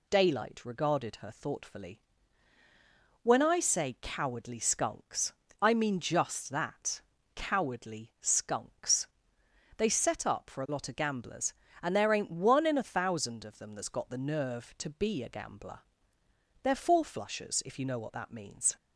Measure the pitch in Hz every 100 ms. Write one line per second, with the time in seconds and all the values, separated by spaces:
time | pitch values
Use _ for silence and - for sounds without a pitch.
0 | _ 202 185 131 - - 123 120 151 147
1 | 113 - 101 - 147 135 - 104 90 -
2 | _ _ _ _ _ _ _ _ _ _
3 | _ _ 233 254 302 349 - 185 143 -
4 | - - 151 160 - 120 - - 120 107
5 | _ - - _ _ _ 214 233 220 185
6 | - 175 143 - - 135 139 - - -
7 | _ _ _ - - 202 147 123 113 110
8 | 113 _ - - - 127 - _ - -
9 | - _ _ _ _ _ _ - 226 -
10 | - - 208 120 - - 135 143 - 127
11 | 151 131 - 117 - - _ - 175 196
12 | 214 214 208 165 202 277 320 285 - 180
13 | 185 170 - 113 107 - 107 104 - 131
14 | - 127 135 156 131 120 - - 165 147
15 | 208 175 110 104 110 101 92 - _ _
16 | _ _ _ _ _ _ 262 262 - 339
17 | 311 - 101 - - - - - 131 123
18 | 110 123 107 113 104 - - - _